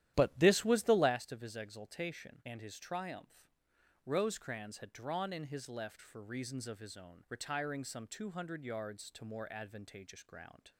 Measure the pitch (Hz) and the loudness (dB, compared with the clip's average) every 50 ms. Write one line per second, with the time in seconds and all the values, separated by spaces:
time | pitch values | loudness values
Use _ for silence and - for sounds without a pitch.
0 | _ _ _ - 135 - - 127 156 190 196 - - 220 233 220 - - 226 190 | _ _ _ 6 6 6 6 8 10 10 10 8 6 4 4 6 8 8 8 10
1 | 156 127 123 120 - - 135 110 120 113 107 113 107 104 101 110 104 - - - | 10 6 6 4 -2 -8 -8 -8 -8 -8 -6 -6 -8 -8 -8 -12 -12 -10 -6 -4
2 | 170 175 156 - - - - - _ 123 117 107 110 104 - - - - 175 180 | -4 -4 -4 -8 -14 -16 -18 -12 _ -10 -8 -8 -8 -10 -10 -12 -8 -6 -4 -4
3 | 185 180 139 95 - _ - - - _ _ _ _ _ _ _ _ _ _ _ | -4 -4 -8 -10 -12 _ -20 -20 -20 _ _ _ _ _ _ _ _ _ _ _
4 | _ 127 139 180 208 220 202 - - - 120 110 107 104 104 - 113 101 - - | _ 2 2 4 4 2 0 -4 -6 -6 -6 -4 -6 -8 -10 -10 -12 -12 -12 -10
5 | 113 139 160 180 190 196 185 160 156 131 143 139 127 123 120 117 110 107 - - | -6 -2 -2 -2 -2 -2 -2 -6 -4 -4 -6 -6 -6 -6 -6 -6 -6 -6 -8 -14
6 | - - - 113 104 104 120 131 127 120 135 131 117 120 110 98 113 101 - 101 | -20 -14 -14 -12 -8 -6 -4 -4 -4 -4 -4 -4 -4 -6 -6 -8 -8 -12 -10 -12
7 | 92 90 85 85 - _ 120 - - - 143 143 147 147 143 139 131 - - 123 | -14 -16 -16 -20 -10 _ -8 -8 -4 -2 -2 -2 0 -2 -2 -4 -4 -6 -6 -8
8 | 113 - - - 214 208 165 180 175 165 165 156 139 120 113 110 107 107 107 107 | -8 -8 -8 -6 -6 -4 -4 -6 -6 -4 -6 -6 -4 -4 -2 -2 -2 -4 -6 -10
9 | - - _ - 117 110 110 113 110 - - 107 110 101 110 107 101 - - 101 | -14 -16 _ -10 -8 -6 -6 -6 -6 -6 -6 -8 -8 -8 -10 -12 -12 -12 -12 -14
10 | 95 - - - - _ - 87 82 82 - - _ - _ | -12 -12 -14 -16 -16 _ -14 -14 -12 -14 -16 -20 _ -20 _